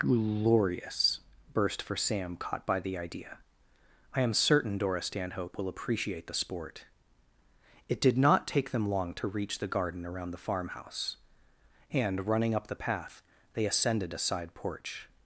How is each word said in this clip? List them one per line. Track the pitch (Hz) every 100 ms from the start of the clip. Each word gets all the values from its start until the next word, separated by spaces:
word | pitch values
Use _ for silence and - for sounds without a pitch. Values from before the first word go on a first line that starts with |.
"Glorious!" | 139 120 107 107 110 113 95 90 - - - - - - -
burst | - 101 -
for | -
Sam, | 101 - 104 90
caught | 87 - -
by | - 95
the | 95 92
idea. | 87 92 - - _ _ _ _ - - -
"I | 135
am | 123
certain | 110 - 147 113 101
Dora | 98 90
Stanhope | - 101 92 90 87 -
will | 95
appreciate | - - 113 - 85
the | -
sport." | - - 90 78 - - _ _ _ _ _ _ _ - - -
It | 120
did | 135 120
not | 143 180 -
take | 147 -
them | 120 104
long | 101 87
to | - 101
reach | 104 101 -
the | 98
garden | 104 87 87
around | 87 92 90
the | 87
farmhouse; | - 95 90 - - - - - - - - _ - - -
and, | 143 110 95
running | 98 110 113
up | 107
the | -
path, | - - 98 82 - _ _ _
they | - 107
ascended | - 120 110 87
a | 82
side | - 92 82
porch. | - 95 78 - - - _